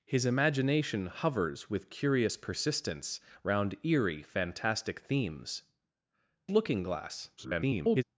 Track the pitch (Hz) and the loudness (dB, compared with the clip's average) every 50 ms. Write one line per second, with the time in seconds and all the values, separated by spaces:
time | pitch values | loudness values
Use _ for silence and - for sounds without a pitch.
0 | _ - - 127 123 123 123 135 139 156 143 135 131 135 147 156 143 - - 104 | _ 0 0 2 2 2 2 4 4 4 4 2 2 4 2 2 2 0 -2 -2
1 | 92 87 - - - 165 135 107 87 78 71 - - - 107 92 - _ - - | -2 -4 -4 0 0 0 2 2 0 0 -2 -6 -6 -4 -4 -4 -4 _ -8 -2
2 | - 143 139 127 113 101 - - - - 90 - - 113 - - - - 82 71 | 0 2 4 4 2 2 0 -4 -6 -6 -6 -2 -2 -2 -2 -2 -4 -4 -6 -6
3 | - - - - _ - - - _ - 101 101 101 101 95 - - 160 160 143 | -8 -10 -10 -10 _ -20 -20 -6 _ 0 2 2 2 0 -2 -4 0 2 2 4
4 | 113 90 78 76 73 - - 98 90 87 87 - - 110 110 - - 104 90 - | 2 2 0 -4 -10 -4 -2 -2 -2 -2 -4 -2 -2 -2 -2 0 -4 -6 -6 -6
5 | - - 135 139 120 82 78 67 60 - - - _ _ _ _ _ _ _ _ | -4 -2 0 0 0 -2 -6 -8 -10 -10 -10 -10 _ _ _ _ _ _ _ _
6 | _ _ _ _ _ _ _ _ _ - 190 220 220 - 135 98 90 92 87 76 | _ _ _ _ _ _ _ _ _ 0 2 2 2 2 -2 0 0 -2 -4 -4
7 | - - - - - - _ - - - 87 82 101 135 120 - - 233 226 135 | -4 -10 -12 -12 -14 -16 _ -14 -6 -4 -2 0 0 0 0 2 2 2 2 2
8 | 123 _ _ | 2 _ _